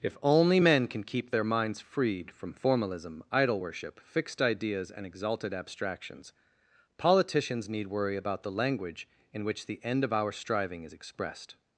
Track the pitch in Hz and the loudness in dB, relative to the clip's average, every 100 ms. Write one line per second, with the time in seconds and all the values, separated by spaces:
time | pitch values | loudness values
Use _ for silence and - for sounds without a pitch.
0 | 98 - 143 156 170 185 170 143 120 110 | -4 0 4 6 8 6 8 6 4 -4
1 | - 123 120 113 110 113 110 104 - - | -4 -4 0 0 2 0 0 -4 -6 0
2 | 120 95 85 - 90 - 131 127 101 90 | 0 0 -8 -12 -12 -2 2 2 0 -4
3 | 85 80 - 127 135 104 90 - 78 - | -10 -14 -2 2 2 0 -4 -8 -12 -14
4 | - 160 156 - 127 110 107 98 87 98 | -4 -4 -4 0 0 2 -2 -2 -4 -10
5 | 95 92 104 113 107 95 90 - 101 90 | -12 -6 -4 -2 -4 -6 -8 -6 -6 -6
6 | - 69 - _ _ _ _ _ _ - | -12 -16 -18 _ _ _ _ _ _ 0
7 | 165 190 185 151 - 120 101 110 98 104 | 6 6 4 0 0 -4 -4 -6 -4 -2
8 | 101 98 101 95 101 98 127 127 90 80 | -2 -2 -4 -4 -4 -2 0 -2 -6 -10
9 | - _ _ 110 104 101 - 104 117 131 | -18 _ _ -6 -4 -4 -8 -8 -4 -2
10 | 131 107 107 - - 107 95 87 80 80 | 0 0 0 -4 -2 -2 -2 -6 -12 -16
11 | - - 87 - - - _ | -18 -8 -8 -8 -18 -20 _